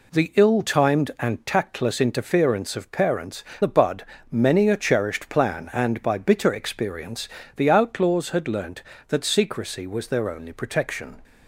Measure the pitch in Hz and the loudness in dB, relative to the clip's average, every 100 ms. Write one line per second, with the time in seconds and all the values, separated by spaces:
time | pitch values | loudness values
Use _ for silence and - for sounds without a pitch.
0 | _ 160 165 - 214 220 - 156 139 147 | _ -2 2 4 6 4 2 4 4 4
1 | 139 - 120 107 - - - - 120 - | 0 -2 -4 -4 0 0 -2 -4 -2 0
2 | 123 123 - 175 151 104 90 107 - - | 0 0 0 2 2 2 -4 -10 -8 -2
3 | 185 107 87 - - - 196 160 98 98 | 0 0 -6 -14 -18 -4 2 4 4 0
4 | - - - 117 127 175 208 202 - 117 | -14 -20 -4 2 4 4 4 0 2 2
5 | 104 - - 151 120 82 82 120 120 113 | 2 -6 -2 0 0 -2 -6 -2 -2 -2
6 | 120 104 98 208 170 101 - - 104 85 | -2 -2 2 2 2 -2 -10 -6 -6 -6
7 | 80 117 - - - - 143 185 233 - | -12 -12 -12 -16 -18 -2 4 4 2 0
8 | 180 175 - 175 156 107 87 90 - - | 0 0 -2 -4 -4 -6 -6 -14 -18 -20
9 | _ 147 - - 208 - 95 - 92 110 | _ -4 0 0 0 -4 -8 -10 -6 -6
10 | - 123 107 82 82 - - 160 - - | -2 -2 -2 -6 -12 -10 -4 -2 -2 -8
11 | 65 - - _ | -12 -18 -20 _